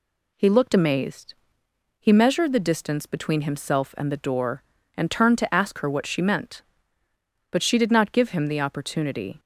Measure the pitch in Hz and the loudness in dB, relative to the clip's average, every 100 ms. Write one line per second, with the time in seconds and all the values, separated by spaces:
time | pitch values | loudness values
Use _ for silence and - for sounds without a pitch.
0 | _ _ _ _ 202 220 262 202 160 135 | _ _ _ _ 4 4 4 2 2 0
1 | - - - - _ _ _ _ _ _ | -4 -10 -20 -20 _ _ _ _ _ _
2 | - 208 240 269 330 254 170 160 - 147 | 4 6 6 2 0 0 0 -4 -4 -6
3 | - 160 - 156 147 143 - 139 135 - | -6 -8 -2 -2 -2 -8 -2 -2 -2 -6
4 | 143 143 143 127 123 123 _ _ _ - | -6 -4 -4 -2 -4 -6 _ _ _ -6
5 | 165 - 226 233 - 175 202 - 147 143 | -6 2 2 4 0 0 -2 -4 -4 -4
6 | - - 185 185 - - _ _ _ _ | -4 -2 0 -2 -4 -18 _ _ _ _
7 | _ _ _ _ _ 180 - 240 226 226 | _ _ _ _ _ -4 0 0 4 2
8 | 208 240 247 180 147 147 139 - - 165 | 4 0 0 -2 -2 -2 -4 -6 -6 -4
9 | 147 120 95 - | -4 -6 -10 -12